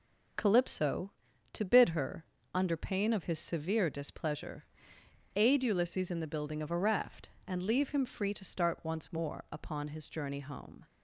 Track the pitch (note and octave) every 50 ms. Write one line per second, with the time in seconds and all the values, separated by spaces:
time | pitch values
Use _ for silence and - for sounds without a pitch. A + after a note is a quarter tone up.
0 | _ _ _ _ _ _ _ - - G3+ G3+ B3 B3+ - - - D#3+ C#3+ C3+ D3+
1 | F#3 G3 _ _ _ _ _ _ _ - - - G#3 F#3 - B3+ B3 F3+ D#3+ E3+
2 | C3+ - - E3 - _ _ _ _ _ - F#3 F#3+ F3 E3+ - - - F#3+ F#3+
3 | G#3 A3 A#3 F#3+ - - E3 - - - F3 D#3 D3 E3+ G#3 A3+ F#3+ D#3 - C#3+
4 | C#3+ - - - - D#3 D3+ - - - - E3 - _ _ - - - - -
5 | - - - - - - - G#3+ G#3 B3 C#4 C4+ C4 A#3+ G3+ F3+ F3 E3+ - F#3+
6 | F#3 - F3+ E3+ D#3+ D3 E3 D3+ D3+ C#3+ D#3 D3+ D#3 D3+ E3+ F3 F#3 G#3+ G#3+ D#3
7 | - - - - - - - - - - F#3 F3+ F3+ G3 A#3 C4 C#4+ - - C#4+
8 | C4 - - - G3+ G3 G#3 - F#3 - - - F3 E3+ - - - D#3+ E3 E3
9 | - - - D#3+ E3 D3+ - - - _ - - - - D#3 D3 D3 D3 D3 D#3
10 | - - - D#3+ D3 C#3 C#3 C#3+ C#3 C3+ C3 - - - - - - _ _ _